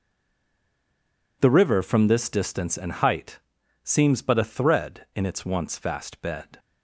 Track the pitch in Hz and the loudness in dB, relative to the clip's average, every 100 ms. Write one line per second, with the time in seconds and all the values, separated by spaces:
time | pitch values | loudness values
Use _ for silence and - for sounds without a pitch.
0 | _ _ _ _ _ _ _ _ _ _ | _ _ _ _ _ _ _ _ _ _
1 | _ _ _ _ 135 143 185 101 90 113 | _ _ _ _ 4 4 4 2 2 2
2 | 107 117 - 104 92 - 87 - 90 - | 4 2 0 -4 -4 -6 -6 -6 -8 0
3 | 135 87 - - _ _ _ _ - - | 0 0 -8 -20 _ _ _ _ -4 2
4 | 147 131 - 110 107 - 131 139 76 92 | 2 2 0 0 0 -2 0 0 -2 -14
5 | - - 95 - 92 92 82 - 87 71 | -12 -6 -4 -4 -4 -4 -4 -8 -8 -8
6 | - - 85 78 - - _ _ | -12 -10 -10 -10 -12 -20 _ _